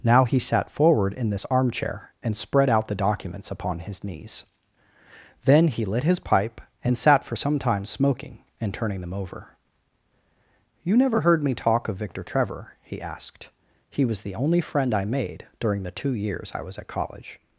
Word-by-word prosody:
Now 125 +2 +7
he 130 +2 +2
sat - - +2
forward 145 -11 +4
in 120 -2 -2
this 100 -1 -2
armchair 130 -2 0
and 110 -2 -1
spread 135 +5 +3
out 110 -1 +3
the 105 - -3
documents 100 -1 -2
upon 90 -2 -4
his 95 +3 -5
knees. 95 -6 -5 1.0
Then 150 +5 +8
he 115 -6 -2
lit 110 +6 -1
his 180 +3 +3
pipe 110 +4 +1 0.2
and 125 0 +2
sat 145 +2 +7
for 115 - -6
some 145 +6 +1
time 115 -7 0
smoking 135 +5 -1 0.2
and 105 -3 -2
turning 100 -3 -4
them 90 0 -8
over. 95 -1 -9 1.3
"You 195 +6 +2
never 250 -3 +5
heard 165 -2 +4
me 135 -2 +1
talk 115 0 +1
of 95 - -4
Victor 105 -4 -7
Trevor?" - - -3
he - - -10
asked. - - -8 0.4
"He 140 - +1
was 110 -4 -1
the 100 -2 -8
only 165 +8 +2
friend 135 -6 -1
I 100 -2 +1
made 125 +4 -4
during 100 -3 0
the 90 -2 -7
two 135 +8 -3
years 105 -6 -4
I - - -5
was - - -5
at - - -12
college. - - -7
115 Hz, 190 wpm, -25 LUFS, 100-140 Hz, 1.3 s, Then